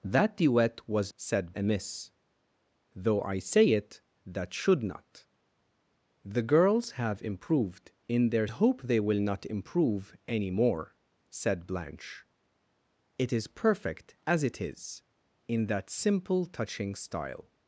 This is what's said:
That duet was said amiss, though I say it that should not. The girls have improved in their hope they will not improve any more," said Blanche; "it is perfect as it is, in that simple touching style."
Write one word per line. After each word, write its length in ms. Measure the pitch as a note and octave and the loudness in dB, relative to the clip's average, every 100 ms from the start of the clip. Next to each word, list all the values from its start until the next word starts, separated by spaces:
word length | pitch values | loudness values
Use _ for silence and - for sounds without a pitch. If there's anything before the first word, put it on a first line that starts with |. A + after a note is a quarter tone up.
That 340 | F#2+ A#2+ G#3 - | 2 2 2 2
duet 500 | D#3+ A#2+ A#2 - - | 4 4 2 -2 -2
was 260 | G#2 G2+ - | -2 -2 -8
said 380 | - G#2 E2+ | -2 -2 -2
amiss, 580 | G2 G2+ G2+ - - - _ _ _ _ _ _ _ _ F#2+ | -2 0 0 -4 -12 -16 _ _ _ _ _ _ _ _ -2
though 260 | G2+ G#2 | 0 0
I 180 | - F#2+ | 0 -4
say 320 | - A3 A3 | 2 4 6
it 300 | G#2+ - - _ _ - | 4 0 -20 _ _ -10
that 280 | F2+ F2+ | -8 -8
should 280 | - - E3+ | -2 2 2
not. 440 | G#2+ - _ - _ _ _ _ _ _ _ _ _ _ | 0 -6 _ -20 _ _ _ _ _ _ _ _ _ _
The 180 | G2+ A2 | -4 -4
girls 500 | A2+ D3+ F#3+ A3+ A#3 | 2 4 4 2 -2
have 300 | - A#2 G2+ | -4 -4 -2
improved 680 | G#2+ F#2+ - D#3+ G2 F2 - _ - | -6 -8 0 0 0 -6 -20 _ -2
in 220 | A#2+ A#2+ | 2 2
their 180 | A2+ | 2
hope 360 | A2 A#2 A3+ B3+ | 0 2 2 2
they 180 | A#2+ A#2 | 0 2
will 200 | G#2 G#2 | 4 2
not 260 | G2+ G2 | 2 -2
improve 680 | - G#2+ - F3 C#3+ G2+ F#2+ - - | -4 -8 -2 0 2 0 -6 -18 -4
any 240 | A2+ G2 | -4 -2
more," 440 | F#2+ A#2+ E2 D#2+ _ _ _ _ | 2 2 0 -6 _ _ _ _
said 380 | - A#2 F#2+ F2 | -4 -2 -2 -4
Blanche; 580 | F2+ D2+ - - - _ _ _ _ _ _ _ _ _ - | -6 -6 -12 -16 -18 _ _ _ _ _ _ _ _ _ -4
"it 160 | B2 | -2
is 140 | A#2 - | -2 -4
perfect 680 | - A3+ G3 - D#2+ - _ - | 0 0 2 -4 -8 -16 _ -2
as 160 | E3+ | 0
it 180 | C3+ - | 0 -2
is, 420 | E2+ - - - _ _ _ _ - | -8 -8 -16 -16 _ _ _ _ -4
in 200 | A#2 G#2 | -2 0
that 220 | G2+ - | -2 -4
simple 560 | - G#3+ G3 F#3 F#3 | -2 0 0 0 -2
touching 500 | F3+ - A2 - G2+ | -2 -6 -6 -4 -6
style." 540 | G2+ - F2 C#2 - - _ | -6 -8 -8 -8 -10 -16 _